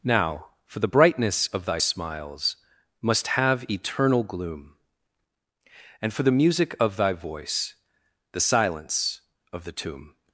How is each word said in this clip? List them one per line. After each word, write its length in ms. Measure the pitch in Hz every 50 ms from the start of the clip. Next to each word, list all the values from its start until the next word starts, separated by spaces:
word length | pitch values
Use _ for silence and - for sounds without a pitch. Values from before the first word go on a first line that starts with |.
| -
Now, 440 | 131 120 107 87 80 78 76 - - _ _ _
for 140 | _ - 110
the 80 | 104
brightness 600 | 98 95 135 156 175 - - 117 104 - - - -
of 160 | - 98 87
thy 140 | - 85
smiles, 800 | 82 - - - 95 85 82 78 78 76 73 71 73 - - - _ _ _ _ _ _ _ _ _
must 280 | - 113 110 - - -
have 400 | - 135 131 131 131 123 123 -
eternal 520 | 104 92 - - - - 139 135 131 120
gloom. 520 | 113 95 95 87 90 85 80 76 71 73 _ _ _ _ _ _ _ _ _ _ _ _ _ _ _ _ _ _ _ _ - - - - - _
And 120 | - 110
for 100 | - -
the 80 | 135 135
music 460 | 127 131 151 170 165 175 165 - - -
of 180 | 117 107 98
thy 160 | 101 104 95
voice, 640 | 92 82 87 78 78 76 76 - - - - - - _ _ _ _ _ _ _ _ _ _ _
the 80 | - 92
silence 800 | - - 131 117 110 92 82 78 78 - - - - - - - _ _ _ _ _ _
of 120 | - 90 82
the 80 | 85
tomb. 420 | 82 - - 85 76 67 76 73 _ _ _ _